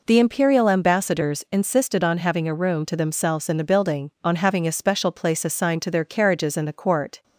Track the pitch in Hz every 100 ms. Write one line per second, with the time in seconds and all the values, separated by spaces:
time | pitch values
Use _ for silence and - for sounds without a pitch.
0 | - 233 247 - 277 269 220 190 175 185
1 | - 170 147 147 - 196 202 254 - 190
2 | 170 170 175 170 160 156 185 165 156 165
3 | 156 - 170 160 - 160 156 196 190 143
4 | 139 _ 170 170 196 185 165 - - 196
5 | 185 - 175 160 160 - 175 165 175 165
6 | 160 - 208 175 151 160 151 - 190 160
7 | 139 - _